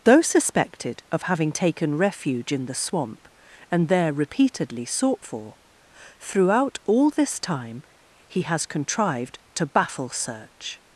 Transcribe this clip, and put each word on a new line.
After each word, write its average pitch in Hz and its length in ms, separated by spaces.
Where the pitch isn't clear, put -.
Though 262 180
suspected - 880
of 165 120
having 160 280
taken 151 480
refuge 147 560
in 131 120
the 127 80
swamp, - 540
and 175 200
there 170 240
repeatedly 147 720
sought - 400
for, 107 340
throughout 208 680
all 254 240
this 294 300
time 123 440
he - 140
has 156 240
contrived 143 720
to 170 100
baffle 147 440
search. - 760